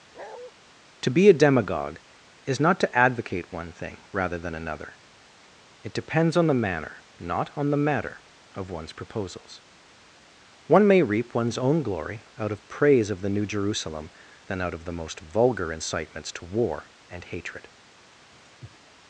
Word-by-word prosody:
To - - +1
be 185 +5 +7
a - - +14
demagogue 135 - +2 0.4
is 135 -2 -2
not 175 +5 +4
to - - +1
advocate 120 -9 +2
one 85 -1 -9
thing - - -12
rather 90 -3 -2
than 85 -1 -8
another. 80 -2 -10 0.9
It - - -12
depends 160 +1 0
on 170 -2 +5
the 135 -5 +3
manner, 90 -8 -5 0.2
not - - -4
on 145 0 -2
the 145 - +2
matter, 145 -1 -1 0.3
of 95 -1 -9
one's 80 -3 -10
proposals. - - -11 1.1
One 205 +2 +8
may 190 -3 +8
reap 120 +1 -2
one's 115 -1 -1
own 145 +5 +2
glory 110 -2 -7
out 105 -1 -5
of 105 0 -9
praise 135 -7 +4
of 100 -4 -5
the 100 0 -4
New 105 +1 -1
Jerusalem 100 -7 -4 0.3
than 95 -1 -6
out 90 -1 -3
of 85 -1 -11
the 90 - -9
most 80 -2 -9
vulgar 110 +3 +1
incitements 80 -1 -6
to - - -12
war 110 +7 -3 0.2
and - - -14
hatred. - - -11
105 Hz, 155 wpm, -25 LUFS, 90-140 Hz, 1.1 s, a